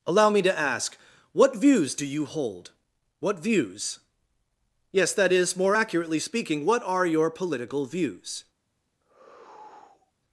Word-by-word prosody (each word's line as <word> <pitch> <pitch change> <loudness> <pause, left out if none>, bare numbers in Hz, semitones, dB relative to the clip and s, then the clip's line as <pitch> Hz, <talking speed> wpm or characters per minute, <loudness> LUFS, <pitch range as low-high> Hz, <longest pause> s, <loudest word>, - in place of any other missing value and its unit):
Allow 215 0 +5
me 205 -1 +4
to 190 0 +1
ask - - -1 0.3
what 270 -1 +5
views 255 - +4
do 145 - -5
you 150 +2 -4
hold?' 140 - -8 0.5
'What 195 +7 -2
views?' 225 +3 -2 0.9
'Yes, 190 -4 +2
that 190 -3 +3
is, 185 0 +3
more 195 +2 +2
accurately 170 -8 0
speaking, 155 -11 -4
what 240 +1 +2
are 185 0 0
your 160 -1 +1
political 145 -5 -5
views? 170 +8 -6
185 Hz, 130 wpm, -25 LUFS, 155-205 Hz, 0.9 s, Allow